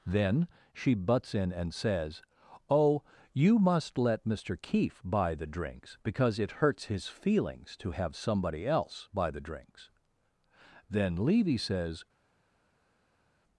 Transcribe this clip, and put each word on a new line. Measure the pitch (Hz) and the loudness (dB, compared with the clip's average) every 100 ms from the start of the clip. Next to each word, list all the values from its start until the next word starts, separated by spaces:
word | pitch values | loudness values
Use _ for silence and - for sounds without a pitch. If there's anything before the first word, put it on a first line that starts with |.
Then | - 101 98 127 175 _ _ | 0 2 2 2 0 _ _
she | - 139 | -2 2
butts | 110 90 123 - | 2 2 0 0
in | 104 90 | -2 -2
and | 87 87 | -2 -4
says | - 113 92 78 78 - _ - - _ | -2 -2 0 -2 -8 -20 _ -20 -20 _
Oh | 147 151 147 _ - _ | 4 4 2 _ -20 _
you | 131 175 226 | 2 4 6
must | 180 175 - - | 4 4 0 0
let | 120 110 | 0 2
Mister | 110 104 - 90 | -2 -4 -4 -8
Keefe | - 214 175 - | -2 0 0 -4
buy | 92 104 87 | -2 0 0
the | 78 78 | -2 -6
drinks | 82 76 64 - - | -6 -6 -8 -20 -8
because | 113 - 123 104 | -6 0 0 2
it | 101 - | -4 2
hurts | 151 - | 2 2
his | - 98 - | -6 -6 -6
feelings | - 196 208 92 64 65 - | -4 0 2 0 -6 -18 -8
to | 95 | -6
have | 80 85 | -4 -4
somebody | - - 101 90 76 107 | -4 -2 0 0 -4 -2
else | 151 - - - | -2 -2 -12 -8
buy | 101 85 | -2 -2
the | 71 | -4
drinks. | 73 73 - - - _ _ _ _ _ _ _ - - _ | -10 -12 -14 -20 -20 _ _ _ _ _ _ _ -20 -20 _
Then | 101 95 | 0 0
Levy | 85 120 226 185 117 | 0 2 2 2 0
says | - 95 82 80 - _ _ _ _ _ _ _ _ _ _ _ _ _ _ | -2 -2 -4 -8 -16 _ _ _ _ _ _ _ _ _ _ _ _ _ _